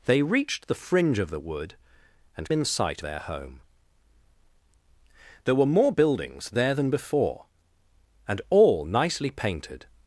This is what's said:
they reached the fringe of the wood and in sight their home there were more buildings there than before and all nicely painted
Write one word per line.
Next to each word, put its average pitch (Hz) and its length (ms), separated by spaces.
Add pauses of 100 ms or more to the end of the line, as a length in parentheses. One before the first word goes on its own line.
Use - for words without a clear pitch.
they 139 180
reached 247 440
the - 80
fringe 165 440
of 90 100
the 78 100
wood 78 360 (600)
and 80 180
in 156 140
sight 82 380
their 76 180
home 67 420 (1800)
there 131 100
were 135 100
more 202 260
buildings 120 600
there 127 240
than 139 160
before 135 560 (800)
and 104 120 (100)
all 165 340
nicely 135 460
painted - 560 (220)